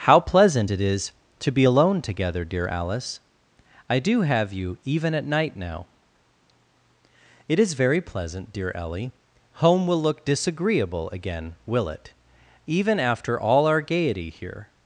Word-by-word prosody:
"How - - +10
pleasant 170 - +4
it 100 -1 -2
is 100 0 -1 0.3
to 145 - -1
be 135 0 +4
alone 150 +8 +5
together, 90 -5 -4
dear 90 +1 -4
Alice! 90 +9 -5 0.7
I 125 +2 +3
do 220 - +2
have 110 - 0
you 90 -2 -7
even 160 +3 -1
at 145 -2 -2
night 150 -2 -1
now." 85 -2 -10 1.6
"It 155 - +1
is 220 -6 +4
very 135 +4 +2
pleasant, 95 - -9
dear 95 -3 -5
Ellie! 85 +9 -8 0.4
Home 175 +5 +4
will 175 -1 +2
look 155 -1 -1
disagreeable 145 - -1
again, 85 -3 -8
will - - -1
it, - - -13 0.5
even 200 +7 +1
after 120 -1 -1
all 130 +7 +4
our 155 0 +3
gaiety 150 - -2
here?" 95 +5 -14
125 Hz, 150 wpm, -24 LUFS, -, 1.6 s, How